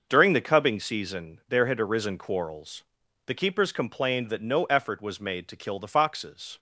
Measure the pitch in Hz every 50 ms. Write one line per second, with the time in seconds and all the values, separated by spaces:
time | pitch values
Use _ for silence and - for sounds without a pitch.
0 | _ _ 131 139 180 202 165 120 - - 156 151 139 135 110 101 - - 113 107
1 | 98 85 95 90 82 80 82 - _ _ 127 123 120 127 131 117 110 98 110 113
2 | 107 104 95 85 - - 101 92 85 80 78 76 78 - - - _ _ _ _
3 | _ _ _ _ _ - 127 - 180 196 185 214 196 - - - 139 110 - -
4 | 139 127 127 127 120 107 110 98 110 113 131 160 180 - 139 139 - - 104 -
5 | 104 104 92 - 104 98 92 90 85 - - - - - 101 98 104 101 - 151
6 | 156 151 - - - 76 - - - - - -